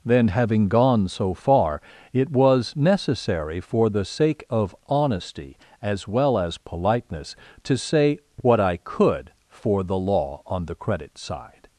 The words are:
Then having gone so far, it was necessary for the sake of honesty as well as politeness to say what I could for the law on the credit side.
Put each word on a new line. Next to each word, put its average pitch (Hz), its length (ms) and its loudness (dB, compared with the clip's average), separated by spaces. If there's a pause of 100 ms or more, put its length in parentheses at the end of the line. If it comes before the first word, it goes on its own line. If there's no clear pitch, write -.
Then 117 240 4
having 107 380 2
gone 113 400 4
so 95 260 -4
far, 87 480 0 (320)
it 131 160 0
was 131 460 2
necessary 110 840 -2
for 113 300 0
the 101 160 0
sake 156 440 -2
of 110 260 -2 (120)
honesty 120 720 -4 (240)
as 104 260 -6
well 123 300 0
as 98 200 -4
politeness 90 760 -6 (280)
to 135 140 0
say 147 420 0 (180)
what 117 220 4
I 90 180 0
could 87 540 -2 (180)
for 101 340 -2
the 95 140 -2
law 90 480 -2
on 90 200 -4
the 85 100 -10
credit 82 420 -6
side. - 500 -14 (100)